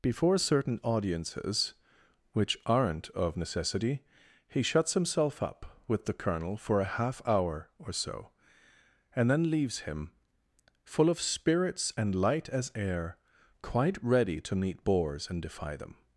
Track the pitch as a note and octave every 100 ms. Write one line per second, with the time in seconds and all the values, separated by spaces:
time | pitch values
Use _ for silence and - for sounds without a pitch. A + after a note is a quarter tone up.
0 | B2+ A2+ E3 F#3+ - C#3+ C#3 A#2 A#2 A2+
1 | G2+ E2 E2 - - G#2 - - _ _
2 | _ _ _ A2+ G2+ - - A#2+ A#2 D#2
3 | - F#2 F2 E2 E2 F2+ - G2 A2+ C#3
4 | _ _ - _ _ C#3 C3 D#3+ E3 F#3+
5 | E3+ - D3+ - - - - - - A2
6 | - - - E2 E2 G#2 - G#2 F#2+ -
7 | A#2+ B2+ - G#2 F2+ D2+ - _ D#3+ -
8 | - - - _ _ _ _ _ _ _
9 | _ - A#2+ D3 E3 D#3 C3+ - - D2+
10 | D2+ _ _ _ _ _ _ _ - -
11 | D#3+ E3+ - - - E3 F3+ - - -
12 | G#2 F#2 G2 D3+ - C3 B2+ A2 G2 F2
13 | E2 - _ _ _ _ - A#2+ D3+ F#3+
14 | A#2+ B2 G2+ D#2 - F#2+ F#2+ E2+ - F#2
15 | D#2+ C#2+ - F2+ D#2+ - D#2+ C#2+ G1+ -
16 | _